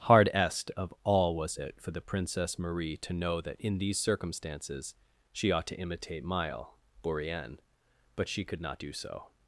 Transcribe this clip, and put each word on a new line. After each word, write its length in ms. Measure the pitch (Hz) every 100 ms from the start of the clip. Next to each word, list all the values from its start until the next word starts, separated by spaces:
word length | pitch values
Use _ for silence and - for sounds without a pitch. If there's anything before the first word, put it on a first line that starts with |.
Hard 260 | - 113 104
est 420 | 98 90 - -
of 160 | - 92 -
all 320 | - 101 87
was 220 | 82 78 -
it 180 | 69 -
for 140 | -
the 100 | 85
Princess 560 | - 98 87 - 85 -
Marie 400 | 87 85 80 76
to 160 | -
know 260 | 90 87 85
that 220 | 82 -
in 160 | 110 95
these 220 | 98 98
circumstances 960 | - 101 87 - 82 73 - 69 - - _ _ _
she 200 | - 104
ought 160 | 82 -
to 120 | -
imitate 440 | 90 85 - 82
Mile. 500 | 78 92 80 60 - _ _ -
Bourienne, 560 | 82 76 78 85 60 65 _ _ _ _ _
but 120 | - 92
she 160 | -
could 180 | 92 82
not 200 | 80 67
do 140 | 73
so. 360 | - - 50 - _